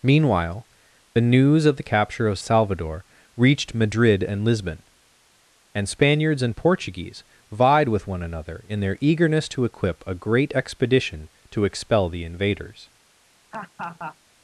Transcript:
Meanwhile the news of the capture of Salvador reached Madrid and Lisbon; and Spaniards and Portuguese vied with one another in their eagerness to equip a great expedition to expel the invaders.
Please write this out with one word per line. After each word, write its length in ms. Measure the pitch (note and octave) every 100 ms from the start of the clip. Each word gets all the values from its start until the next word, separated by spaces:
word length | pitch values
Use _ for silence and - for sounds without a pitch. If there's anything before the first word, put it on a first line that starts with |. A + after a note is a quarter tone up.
Meanwhile 640 | B2+ D3 D3+ F#2 E2+ G2 - _ _ _ _
the 80 | A#2
news 440 | A#2+ B2+ C3+ D#3
of 120 | D3+ C3
the 60 |
capture 440 | - G#2+ G#2 - A2
of 120 | F#2+
Salvador 680 | - A2+ G#2+ F2+ D#2+ D#2 - _ _ -
reached 380 | B2+ D3 -
Madrid 500 | A#2 A2 G#2+ A#2 G2
and 200 | F2+ G2+
Lisbon; 400 | G#2+ A2+ F2+ D#2+ _ _ _ _ _ _ _ _ _
and 140 | G#2 G2
Spaniards 540 | - C#3+ D3+ D#3 C#3+
and 140 | B2 G#2+
Portuguese 680 | E3 F#3 - F#2+ F2 - _ _ _
vied 360 | G#2+ B2+ D3+ C#3+
with 200 | G#2 -
one 160 | F2+
another 420 | E2+ E2 D#2+ E2 -
in 120 | G#2
their 180 | G2 G2
eagerness 480 | C#3+ D#3+ E3 D#3 -
to 160 | -
equip 420 | A#2+ - F#2+ - -
a 80 |
great 400 | F2+ G#2+ A#2 D3
expedition 760 | C3+ - - A#2+ C3 - D#2+ D#2 _ _
to 140 | -
expel 440 | G2+ - - A2+ F2+
the 160 | F2
invaders. 680 | E2 F2 G2+ G2 - - - _ _ _ _ _ _ A3+ F#3 - F3 E3 F3 - _ _